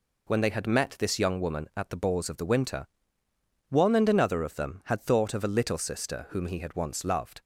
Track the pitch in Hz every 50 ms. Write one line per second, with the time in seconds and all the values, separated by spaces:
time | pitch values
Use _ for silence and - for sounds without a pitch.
0 | _ _ _ _ _ - 113 110 110 107 101 113 101 113 110 131 139 - - -
1 | 107 101 - - 98 92 92 92 90 85 78 76 78 - _ 101 98 _ - 87
2 | - 95 90 90 85 - 82 - 85 85 117 131 131 - - 67 71 _ _ _
3 | _ _ _ _ _ _ _ _ _ _ _ _ _ _ 135 143 175 214 226 226
4 | 220 214 214 196 131 98 92 85 80 76 - - 73 69 78 98 _ - 117 107
5 | - - 127 113 107 104 - 107 104 104 101 117 117 - 87 80 - - - -
6 | - - 78 58 - - - 95 90 87 95 85 87 80 - 90 82 73 65 -
7 | - 90 92 76 62 - - - _